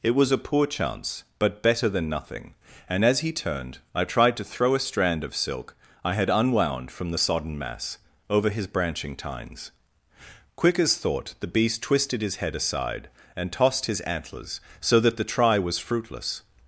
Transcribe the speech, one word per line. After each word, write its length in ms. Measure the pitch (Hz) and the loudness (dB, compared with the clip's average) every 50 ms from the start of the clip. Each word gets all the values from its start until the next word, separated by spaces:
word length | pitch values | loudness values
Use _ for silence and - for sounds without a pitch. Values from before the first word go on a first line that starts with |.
| - | 2
It 120 | 110 123 | 2 4
was 160 | 135 139 127 | 4 4 4
a 160 | 135 123 - | 2 -2 0
poor 180 | - 147 147 147 | 0 2 2 2
chance, 580 | 143 - - 82 64 53 50 50 - - - - _ _ | 2 0 -2 -2 -2 -4 -6 -8 -10 -10 -10 -16 _ _
but 240 | _ 104 101 101 - | _ 0 0 0 2
better 260 | - 117 117 - 123 | 2 2 4 4 0
than 220 | 110 95 92 82 78 | 0 0 0 -2 0
nothing, 460 | 76 76 - - - 55 - - - _ _ - - - - - | -2 -4 -6 -8 -12 -12 -12 -14 -20 _ _ -20 -20 -20 -8 -4
and 160 | 90 95 107 | 0 4 4
as 140 | 120 135 135 | 4 4 2
he 120 | 160 160 | -2 -4
turned 460 | 156 - - 90 76 67 64 64 - - _ _ - | -4 -4 -4 -4 -4 -4 -6 -8 -12 -14 _ _ -2
I 100 | 87 90 | -2 -2
tried 320 | - - 123 117 123 120 | 0 4 4 4 4 4
to 60 | 117 101 | 0 -8
throw 300 | - - - 123 127 135 | -10 -2 0 2 2 2
a 60 | 131 | 2
strand 440 | - - - 101 92 87 85 80 76 | 0 -2 0 2 2 2 2 0 -4
of 120 | 69 - | -6 -4
silk 400 | - - 78 67 64 62 - - _ _ _ _ _ - | -4 -4 -4 -4 -6 -8 -12 -18 _ _ _ _ _ -4
I 120 | 90 92 | -2 0
had 120 | 104 98 | 2 2
unwound 640 | 92 92 107 117 127 123 107 90 76 67 62 64 - | 2 4 4 4 4 4 2 2 2 0 -6 -8 -12
from 220 | - - 90 85 | -10 -8 -6 -4
the 80 | 85 | -2
sodden 400 | 82 - - 87 82 76 80 76 | -2 0 0 0 -2 -2 -4 -6
mass 400 | 71 69 58 57 52 - - - - _ _ _ _ _ - | -6 -6 -8 -8 -8 -10 -12 -12 -14 _ _ _ _ _ 2
over 180 | 104 104 101 | 2 2 4
his 180 | 104 95 113 98 | 2 0 -2 -6
branching 480 | 92 - 95 87 85 76 - - 73 67 | -2 0 0 0 0 -2 -4 -8 -8 -10
tines. 580 | - - 73 65 60 58 - 62 - - - _ _ _ _ _ _ _ _ _ _ - - - - _ _ _ | -8 -8 -8 -8 -8 -12 -14 -14 -16 -16 -18 _ _ _ _ _ _ _ _ _ _ -20 -20 -20 -20 _ _ _
Quick 240 | - - 170 170 - | 2 2 4 4 4
as 160 | 170 - - | 2 2 2
thought 380 | - - 90 71 65 - - - _ | 0 0 0 0 0 -4 -8 -10 _
the 80 | - 87 | -10 0
beast 340 | - 110 113 113 - - | 2 2 2 2 0 -4
twisted 400 | - - 139 135 - - - 113 | 0 2 2 2 2 0 -2 -2
his 140 | 107 101 92 | -2 -4 -4
head 180 | - 98 82 71 | -4 -4 -4 -2
aside 540 | 76 - - - 71 65 58 57 55 50 - _ - - _ _ | -2 -4 -2 -2 -2 -4 -4 -6 -8 -10 -16 _ -20 -20 _ _
and 160 | 90 90 90 | -6 -6 -6
tossed 360 | - - 127 131 - - - | 2 4 4 4 4 0 -4
his 140 | - 104 98 | -2 -4 -4
antlers 580 | - - 85 78 - - - 62 58 - - - _ - - - | -2 -4 -4 -6 -6 -10 -12 -12 -12 -12 -14 -14 _ -20 -18 -8
so 200 | - - 120 117 | 0 4 4 6
that 160 | 113 117 113 | 6 4 2
the 80 | - 107 | 2 -4
try 340 | - - - 120 117 107 104 | -2 2 2 4 4 4 4
was 220 | 92 87 87 - | 2 0 -2 -4
fruitless. 640 | - - 120 117 113 - 117 117 - - - - _ _ _ _ - | -4 -2 -4 -4 -4 -6 -12 -8 -8 -8 -10 -10 _ _ _ _ -20